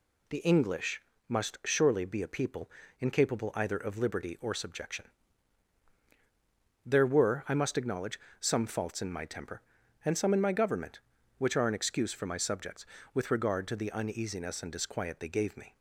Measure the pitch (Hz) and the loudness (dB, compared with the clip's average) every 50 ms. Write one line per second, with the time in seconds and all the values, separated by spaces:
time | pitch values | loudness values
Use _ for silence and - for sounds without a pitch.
0 | _ _ _ _ _ _ 151 143 - 170 175 165 123 98 90 82 - - - - | _ _ _ _ _ _ -8 0 4 8 8 8 6 4 0 -2 -2 -6 -6 -6
1 | _ _ _ _ _ - 120 110 107 - - - - - - - 160 147 113 95 | _ _ _ _ _ -2 0 0 0 -2 -8 -10 -4 -4 2 4 6 6 6 4
2 | 90 92 101 104 90 - - - 135 - - 82 85 _ - - - - _ _ | -2 -2 -2 -4 -4 -4 -2 -2 -4 -2 -2 -8 -12 _ -16 -20 -20 -20 _ _
3 | 127 127 - - 139 - 123 107 110 104 - 107 107 104 101 - - 107 101 110 | -4 0 4 4 4 4 2 -4 -4 -4 -2 -2 0 0 0 -2 -2 -4 -2 -2
4 | 120 113 - 95 85 87 85 - - 113 101 - - 87 82 - - - - - | -2 0 0 -2 -4 -4 -8 -6 -6 -6 -4 -4 -6 -8 -10 -12 -10 -10 -10 -12
5 | - - _ _ _ _ _ _ _ _ _ _ _ _ _ _ _ _ _ _ | -12 -16 _ _ _ _ _ _ _ _ _ _ _ _ _ _ _ _ _ _
6 | _ _ _ _ _ _ _ _ _ _ _ _ _ _ _ _ _ 123 139 139 | _ _ _ _ _ _ _ _ _ _ _ _ _ _ _ _ _ 4 6 6
7 | 135 127 135 147 127 104 120 143 - - 139 143 143 131 - 143 127 120 101 90 | 6 6 6 6 6 6 2 -2 -2 -2 0 0 0 0 0 -2 -2 -2 -4 -4
8 | 90 107 - - - - - _ - - - 120 113 110 - 120 92 85 - - | -6 -8 -8 -10 -14 -20 -16 _ -2 0 2 2 0 0 -2 -4 -4 -2 -4 -6
9 | 101 92 90 78 80 - - - 73 - 78 - _ _ _ _ _ _ _ _ | -6 -6 -6 -6 -8 -8 -10 -14 -12 -12 -14 -16 _ _ _ _ _ _ _ _
10 | - 156 165 - - 196 196 196 196 196 190 180 226 202 123 90 78 73 - - | -2 -2 0 2 2 2 4 4 2 2 2 2 2 2 0 -4 -4 -8 -14 -20
11 | _ _ _ _ _ _ _ _ 131 127 - 143 120 117 107 98 - - - - | _ _ _ _ _ _ _ _ 0 2 2 4 2 2 2 0 -2 -2 0 0
12 | 113 101 - - 107 90 87 90 - - 104 92 - 90 - - - - - - | -2 -2 -2 -6 -6 -4 -2 -2 -2 -2 -2 -4 -4 -12 -12 -14 -20 -20 -20 -20
13 | - - _ 135 - - 131 113 120 110 98 92 98 - 120 104 110 104 - 107 | -20 -4 _ -2 0 2 0 2 2 2 0 0 -2 -4 -4 -4 -4 -4 -2 -2
14 | 110 110 104 113 113 107 98 92 87 87 85 - - 85 78 85 - - - 117 | -2 -2 -2 -4 -4 -4 -4 -6 -6 -6 -6 -6 -8 -8 -6 -6 -8 -4 -4 -4
15 | 95 85 80 _ 85 80 - 107 107 95 - - - - _ _ | -4 -4 -4 _ -8 -2 0 0 0 0 -4 -10 -18 -20 _ _